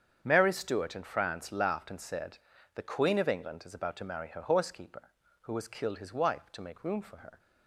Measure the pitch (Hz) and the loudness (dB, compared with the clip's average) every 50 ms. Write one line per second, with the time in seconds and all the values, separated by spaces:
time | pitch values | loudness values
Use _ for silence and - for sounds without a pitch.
0 | _ _ _ _ _ 123 151 175 185 196 185 - - - 131 104 85 80 - 95 | _ _ _ _ _ 8 8 10 10 8 4 0 -2 0 2 2 2 0 -6 -10
1 | 98 - - 110 98 90 82 85 - - 98 101 101 95 82 80 - - 98 87 | -10 -2 0 2 2 2 0 -4 -6 -6 0 2 2 2 2 0 -4 -10 -12 -12
2 | - - 95 85 80 90 - - _ _ _ - - _ _ - - - - - | -8 -6 -4 -4 -4 -6 -10 -18 _ _ _ -20 -20 _ _ -10 -10 -6 2 4
3 | 135 170 202 202 185 151 104 87 87 82 80 87 - 90 - 90 92 87 - - | 4 4 6 4 4 2 0 0 -4 -10 -10 -10 -12 -14 -8 -4 -4 -4 -4 -6
4 | 104 95 90 82 82 78 - 85 85 - 160 185 175 - - - 90 - - - | -8 -6 -6 -6 -6 -8 -10 -12 0 4 4 4 4 0 -10 -14 -18 -14 -16 -18
5 | - _ _ _ _ _ _ _ _ - 113 113 - - - - 120 110 101 92 | -18 _ _ _ _ _ _ _ _ -6 -6 -6 -6 -8 -8 -4 -4 -4 -4 -4
6 | 98 90 104 131 165 160 98 69 - - - - 95 87 82 - - 165 202 214 | -10 -10 -2 0 0 0 0 -2 -10 -16 -14 -12 -12 -12 -12 -8 -6 -4 -4 -4
7 | 196 - - - - - - _ _ _ _ _ _ | -6 -10 -18 -18 -18 -20 -20 _ _ _ _ _ _